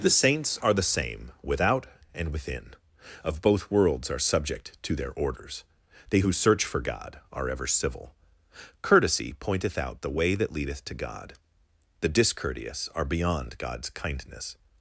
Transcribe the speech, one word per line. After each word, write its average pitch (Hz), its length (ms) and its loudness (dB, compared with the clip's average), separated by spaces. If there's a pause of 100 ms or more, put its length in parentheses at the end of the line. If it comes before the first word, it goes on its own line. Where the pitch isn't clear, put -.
The 95 80 4
saints 143 540 2
are 110 100 6
the 98 80 4
same 60 600 -4
without 95 440 2 (260)
and 80 180 -4
within; 67 440 -8 (500)
of 78 160 -2
Both 104 300 4
worlds 87 400 4
are 64 80 -2
subject - 640 -2
to - 120 -2
their 65 180 -4
orders. - 520 -4 (460)
They 98 80 6
who 95 140 4
search 107 340 4
for - 140 -4
God - 380 -8 (140)
are 65 160 -4
ever 64 180 -4
civil. - 480 -2 (680)
Courtesy 95 500 4
pointeth 95 460 -2
out 65 240 -6
the 69 80 -4
way 85 240 2
that 101 180 -2
leadeth 69 320 -6
to - 80 -10
God. 55 400 -10 (680)
The 92 100 2
discourteous - 840 -2
are 80 120 -2
beyond 82 500 -2
God's 60 320 -8
kindness. - 680 -10 (220)